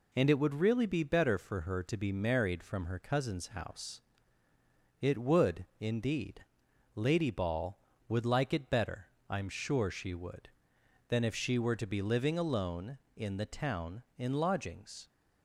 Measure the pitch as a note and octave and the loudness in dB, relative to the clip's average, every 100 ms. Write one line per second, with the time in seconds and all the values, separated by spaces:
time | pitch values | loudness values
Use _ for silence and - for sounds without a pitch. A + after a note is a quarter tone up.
0 | _ B2+ C#3 C#3+ D3 C#3+ G3 B3 A3+ F3 | _ 2 4 4 2 2 2 4 2 0
1 | D3 E3+ D3 G2 - G2 E2 F#2 F2+ G#2 | 2 4 4 2 0 -4 -2 -4 -2 -2
2 | G2+ G2 G#2+ B2+ G2+ F2 - G2+ F2 F#2 | -2 0 2 2 2 -2 -4 -6 -4 -6
3 | - D3 B2+ F#2 - G#2+ - - - - | -2 -2 -2 -6 -6 -10 -10 -12 -12 -14
4 | _ _ _ _ _ _ _ _ _ _ | _ _ _ _ _ _ _ _ _ _
5 | C3 A#2 B2 F3 A2+ E2 - _ G#2+ A2+ | -2 0 4 6 6 2 -12 _ -4 -2
6 | B2+ D3+ - - - _ _ _ _ - | -2 -2 -6 -12 -20 _ _ _ _ -2
7 | A2+ E3 D3+ G2+ F2 D#2+ F2 - _ _ | 2 4 2 0 0 0 -4 -8 _ _
8 | _ A2+ A#2 B2 C3+ D#3+ C3 B2 F#2+ F2+ | _ 0 4 2 2 -2 2 0 0 -4
9 | - _ _ G2+ G2 - - C#3+ G2 - | -14 _ _ -4 -4 -6 0 2 2 -2
10 | F#2+ F2 F2 - - _ _ _ _ _ | -6 -6 -8 -12 -18 _ _ _ _ _
11 | _ A#2+ A#2 - - B2 A#2 A#2 G#2 G2+ | _ 0 2 -2 0 2 2 0 -2 -2
12 | G2 A#2+ C#3 E3+ E3+ A#2 F#2 F2 G2 C#3 | 2 2 2 0 0 0 0 -4 -8 -12
13 | _ - G#2+ G2 G#2+ - D3 F#2 E2+ G2+ | _ -8 -4 -4 -4 -4 -4 -2 -4 -10
14 | - - B2+ C#3+ E3+ F#3 F#2 F2 G#2 - | -16 -8 -4 0 0 0 -4 -12 -16 -18
15 | - _ _ _ | -18 _ _ _